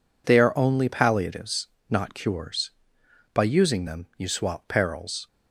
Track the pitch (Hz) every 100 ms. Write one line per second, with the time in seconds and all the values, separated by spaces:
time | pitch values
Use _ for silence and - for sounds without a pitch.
0 | _ _ - 120 120 - 131 135 127 -
1 | 120 110 87 85 104 - - _ _ 107
2 | 98 - 113 87 - - - _ _ _
3 | _ _ _ - 107 156 185 104 85 82
4 | 90 _ 95 - 95 82 _ 110 90 78
5 | 85 - - _ _